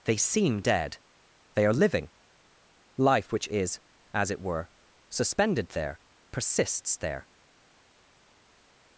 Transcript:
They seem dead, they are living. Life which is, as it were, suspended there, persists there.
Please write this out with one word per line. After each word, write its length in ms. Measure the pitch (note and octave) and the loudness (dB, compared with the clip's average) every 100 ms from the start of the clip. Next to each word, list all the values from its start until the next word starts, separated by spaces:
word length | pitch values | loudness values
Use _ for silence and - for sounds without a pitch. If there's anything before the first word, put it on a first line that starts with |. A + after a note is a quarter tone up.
They 120 | - A2 | 0 0
seem 440 | - A3 F#3 G#2 | 0 2 2 2
dead, 360 | A#2+ F#2+ D2+ - _ _ _ _ _ | 2 0 -2 -8 _ _ _ _ _
they 120 | - | 2
are 80 | G#2 | 2
living. 380 | A#2 G3 F2+ D2+ _ _ _ _ _ _ _ _ - | 4 2 2 -6 _ _ _ _ _ _ _ _ 0
Life 340 | C3+ B2+ - | 4 2 0
which 160 | A2 - | -4 -2
is, 320 | G#2 F#2 - _ _ _ | -2 -2 -6 _ _ _
as 180 | G#2 G2 | -2 -2
it 100 | G2 | -2
were, 280 | F#2 E2 E2 _ _ _ _ | -4 -4 -6 _ _ _ _
suspended 600 | - A#2+ - G#3+ D3 F2 | -4 -2 0 2 0 -2
there, 300 | F2 D2 D2 _ _ _ | -4 -4 -6 _ _ _
persists 680 | - - - - - - - | -8 -4 -2 -2 -2 -6 -6
there. 300 | E2 C2+ - _ _ _ _ _ _ _ _ _ _ _ _ _ _ _ _ | -6 -8 -12 _ _ _ _ _ _ _ _ _ _ _ _ _ _ _ _